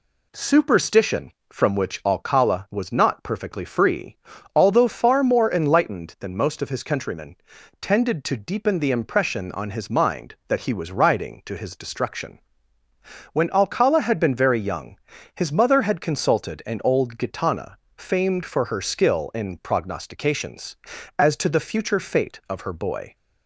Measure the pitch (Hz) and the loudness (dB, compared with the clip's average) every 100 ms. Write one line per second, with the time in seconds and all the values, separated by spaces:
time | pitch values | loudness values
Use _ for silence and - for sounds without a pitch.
0 | _ _ _ - - 285 294 202 - 214 | _ _ _ -12 4 4 6 2 6 4
1 | 214 87 69 _ _ - 110 98 92 - | 4 -4 -6 _ _ 2 2 4 -2 0
2 | 101 98 - 135 120 92 98 101 92 127 | 0 0 2 2 2 0 -4 -8 -4 2
3 | 220 - - 107 95 104 87 - 185 76 | 2 0 -6 -6 -6 -8 -6 0 0 0
4 | - _ - - - 151 190 202 247 - | -8 _ -20 -20 -2 4 6 6 2 2
5 | 233 269 262 240 220 175 147 165 - 95 | 2 4 4 4 2 2 4 4 2 -8
6 | 85 - 95 92 139 - 131 131 - 143 | -10 -10 -8 -2 -2 -2 -6 -6 -2 -4
7 | - 82 73 - _ - - _ - 208 | -2 -8 -10 -18 _ -20 -20 _ 0 2
8 | 247 170 - 123 101 208 214 185 143 120 | 2 -2 -4 -6 -4 -2 0 0 0 0
9 | 110 208 170 - 92 - 104 113 - 131 | 0 0 0 -4 -6 -8 -6 -8 -2 0
10 | 135 69 57 - _ 113 - 104 82 95 | 0 -2 -12 -20 _ -2 -2 -4 -6 2
11 | 160 113 73 55 - 98 95 - - - | 2 2 -4 -12 -12 -10 -10 -10 -12 -6
12 | 123 - - - _ _ _ _ _ _ | -6 -6 -14 -16 _ _ _ _ _ _
13 | - - - 151 165 190 196 - 254 311 | -20 -20 -6 -2 2 2 2 4 4 4
14 | 214 185 160 120 135 120 98 85 60 - | 2 2 2 4 2 2 0 -4 -6 -20
15 | _ - - - 160 156 240 277 202 185 | _ -20 -20 -6 -2 2 4 4 2 -4
16 | - 147 - 110 - 78 - 113 127 131 | -4 -2 2 2 0 -10 -8 -2 0 2
17 | 123 117 - - 165 104 - - _ _ | 0 -4 -6 -2 -2 -2 -8 -20 _ _
18 | - 185 190 180 - 143 123 101 - - | -4 -2 0 -2 -2 -2 -2 -4 -6 0
19 | 175 85 76 113 101 87 - 92 90 82 | 2 2 -2 -6 -6 -8 -2 -2 -2 -10
20 | - - 147 147 - - - - - - | -12 -4 -4 -2 -8 -12 -18 -18 -18 -18
21 | - - 147 143 170 151 - 220 - 196 | -10 2 2 2 0 0 0 -4 0 -2
22 | - 156 101 - _ 95 98 85 98 55 | 0 -2 -2 -10 _ -8 -8 -6 -4 -6
23 | 50 _ _ _ | -10 _ _ _